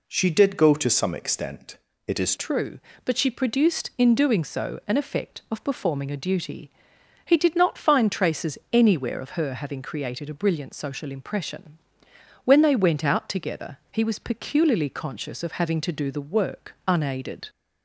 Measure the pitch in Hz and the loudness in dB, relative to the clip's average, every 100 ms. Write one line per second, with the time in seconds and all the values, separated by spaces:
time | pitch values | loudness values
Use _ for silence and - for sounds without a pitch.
0 | _ - 185 160 196 - 156 147 123 - | _ 0 2 4 4 6 6 6 2 0
1 | 98 80 - - 69 73 - - _ _ | 0 -4 -6 -6 -6 -8 -16 -20 _ _
2 | - 98 92 - - 277 131 - - - | -4 -2 -2 -2 -4 -4 -4 -10 -20 -8
3 | - 240 262 - 247 262 320 - - - | -4 -2 -2 -2 -2 2 2 0 -10 2
4 | 247 226 285 202 151 - 113 123 - 240 | 4 4 4 2 0 -4 -6 -6 -2 -2
5 | - 156 123 - _ 220 - 262 180 139 | 0 -6 -6 -16 _ -6 -6 -2 -2 -2
6 | 139 143 180 190 - 139 - _ _ _ | -4 -6 -2 -2 -4 -12 -14 _ _ _
7 | _ _ - 339 339 339 359 - - 285 | _ _ 0 2 2 2 2 2 2 4
8 | 220 - 180 156 160 - _ 233 226 165 | 2 2 0 0 -6 -6 _ 4 6 4
9 | 123 110 131 - 147 127 139 135 - 151 | 0 -6 -6 -4 -4 -4 -6 -8 -8 -6
10 | 131 123 143 147 202 160 135 - 143 131 | -6 -6 -10 0 0 0 -6 -10 -8 -8
11 | 143 135 - 208 - - - 151 _ _ | -8 -10 -6 -6 -6 -12 -16 -20 _ _
12 | _ - - - - 285 302 254 180 151 | _ -20 -20 -8 4 6 6 4 2 2
13 | 151 180 - 185 135 85 - - _ - | 0 -2 -2 -6 -6 -8 -10 -14 _ -4
14 | 226 202 - 226 - 294 330 202 147 - | -2 -4 -6 -8 -2 0 2 2 0 -4
15 | 147 127 - 117 165 - 160 160 147 147 | -8 -8 -10 -6 -8 -2 0 0 -2 -2
16 | 139 139 143 208 170 - - _ - 175 | -4 -4 -2 -2 -2 -6 -18 _ 0 2
17 | 147 131 127 85 - _ _ _ | 0 -4 -6 -10 -14 _ _ _